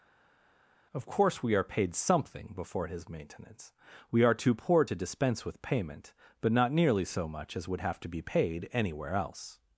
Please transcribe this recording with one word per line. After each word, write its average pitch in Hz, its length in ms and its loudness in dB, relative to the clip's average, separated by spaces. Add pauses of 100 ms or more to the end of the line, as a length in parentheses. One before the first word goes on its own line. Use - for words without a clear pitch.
(920)
Of 131 140 -6
course - 380 2
we 110 100 4
are 98 100 4
paid 90 300 -2
something - 600 0
before 87 320 -4
his 85 200 -8
maintenance, - 640 -16 (380)
we 117 140 6
are 117 100 6
too 117 220 2
poor 160 320 4
to 117 120 0
dispense 110 520 -2
with - 160 -10
payment, 82 500 -6 (300)
but 113 100 4
not 123 200 4
nearly 135 340 4
so 87 200 -4
much 78 300 -10
as 87 100 -6
would 90 140 -4
have 87 200 -4
to - 80 -10
be 82 120 -4
paid 87 500 -2
anywhere 80 440 -2
else." - 460 -6 (180)